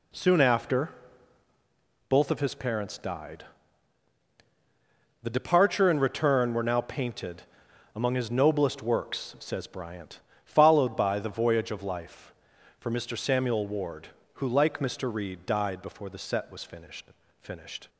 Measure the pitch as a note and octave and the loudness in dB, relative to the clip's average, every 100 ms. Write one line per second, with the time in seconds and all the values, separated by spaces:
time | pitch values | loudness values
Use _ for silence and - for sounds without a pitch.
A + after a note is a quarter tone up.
0 | _ - F#3 F3+ C3 A#2 - B2+ D#3 - | _ 0 2 6 6 4 2 -2 -2 -10
1 | - - _ _ _ _ _ _ _ _ | -20 -20 _ _ _ _ _ _ _ _
2 | _ C3+ D3 D#3 C#3 - B2+ A2 G2+ - | _ 2 2 0 -2 -4 -4 -4 -6 -8
3 | G2 E2+ D2+ D#2+ - _ _ _ _ _ | -8 -8 -10 -14 -18 _ _ _ _ _
4 | _ _ _ _ _ _ _ _ _ _ | _ _ _ _ _ _ _ _ _ _
5 | _ _ A2+ A#2+ - F3 G3 - F#3+ D3+ | _ _ -4 -4 2 4 4 4 2 4
6 | C3+ - D3 C3+ A#2+ A#2 A#2 A#2+ A#2+ - | 0 2 2 4 2 0 0 0 -2 -6
7 | B2 A2+ F2+ F2 - _ _ - _ G#2+ | -6 -6 -10 -10 -18 _ _ -20 _ -4
8 | B2 B2+ A2+ A#2+ D3 C#3+ C#3 - A#2 A2 | 0 0 -2 4 4 4 0 0 0 0
9 | - - - - - G2+ - F#2+ E2+ F2+ | 0 -10 -12 -16 -8 -8 -6 -10 -10 -12
10 | D#2 - _ _ _ - D#3 D#3 B2+ G#2 | -14 -20 _ _ _ 6 6 6 2 0
11 | G2+ G#2 G#2 G2+ A#2 A2+ G#2+ G2+ G2 F2+ | 0 0 -4 -2 2 2 -2 -6 -6 -6
12 | E2+ - - _ _ _ - _ A#2+ A#2 | -10 -20 -20 _ _ _ -20 _ -4 -4
13 | - A2+ - C3 B2+ A2 G2+ G#2 F2+ D#2 | -4 -6 0 0 2 0 -2 -4 -4 -8
14 | - - _ - C3 B2+ D#3 - C3 - | -16 -20 _ -6 0 2 2 0 -6 -4
15 | B2+ G#2+ G2 F2+ E2 G#2+ G#2 F#2 F#2 - | -4 -4 -6 -8 -2 0 0 -4 -10 -10
16 | G2+ F#2+ - A2+ - F#2+ - E2+ E2 - | -12 -10 -4 -4 -4 -14 -14 -16 -16 -18
17 | - _ _ _ - E2+ D#2+ - - | -18 _ _ _ -14 -12 -12 -16 -16